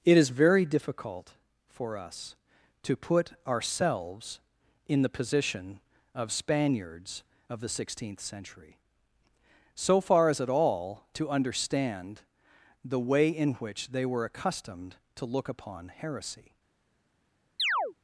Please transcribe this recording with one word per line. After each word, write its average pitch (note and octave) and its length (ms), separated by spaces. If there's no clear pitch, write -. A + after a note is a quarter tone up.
It E3+ 140
is D3 120
very E3 360
difficult B2+ 680
for A2+ 280
us - 400
to C#3 140
put E3+ 380
ourselves A2+ 920
in C#3 160
the C3 60
position G2+ 720
of A#2 160
Spaniards G#2+ 920
of A#2+ 100
the A2+ 100
sixteenth G#2 520
century, F#2 580
so F#3+ 260
far E3 280
as D3 100
at B2+ 100
all G#2+ 680
to D#3 140
understand B2 920
the B2+ 160
way C#3 280
in D3+ 260
which G#2+ 340
they C3 160
were B2 200
accustomed F#2 680
to - 80
look B2 240
upon F2+ 400
heresy. - 680